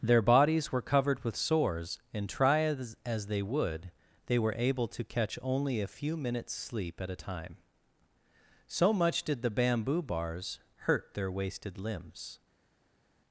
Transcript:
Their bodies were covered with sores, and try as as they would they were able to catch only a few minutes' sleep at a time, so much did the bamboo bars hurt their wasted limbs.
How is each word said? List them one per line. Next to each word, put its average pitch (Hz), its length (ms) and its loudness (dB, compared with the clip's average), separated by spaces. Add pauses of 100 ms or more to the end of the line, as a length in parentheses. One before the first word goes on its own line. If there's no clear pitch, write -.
Their 117 200 6
bodies 143 500 4
were 127 120 0
covered 139 420 2
with 113 100 -2
sores, 90 640 0 (160)
and 104 140 -4
try 143 320 2
as 131 340 -2 (100)
as 110 220 -2
they 101 160 0
would 90 480 -2 (360)
they 123 120 2
were 110 180 2
able 127 300 0
to - 160 -8
catch - 400 -2
only 131 380 0
a 98 80 0
few 156 280 -4
minutes' 123 360 -4
sleep 92 480 -6
at 92 100 -4
a 92 60 -4
time, 87 420 -8 (1120)
so 196 240 2
much 170 320 2
did 127 180 -2
the 120 80 2
bamboo 123 520 2
bars 85 580 -4 (200)
hurt - 340 0
their 95 180 -2
wasted 95 460 -4
limbs. 95 600 -8 (920)